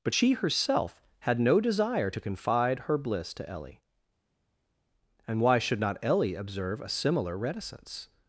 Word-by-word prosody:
But - - 0
she 255 +1 +5
herself 185 - +1 0.2
had 120 -1 0
no 120 +9 +6
desire 215 - +1
to 95 - -6
confide 120 +6 0
her 150 +4 0
bliss 110 - -4
to - - -10
Ellie; - - -12 1.4
and 110 -1 -3
why 125 +2 +6
should 115 0 -1
not 100 -3 -2
Ellie - - +2
observe 100 0 -6
a - - -11
similar 90 0 0
reticence? 135 - -7
120 Hz, 150 wpm, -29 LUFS, 100-155 Hz, 1.4 s, no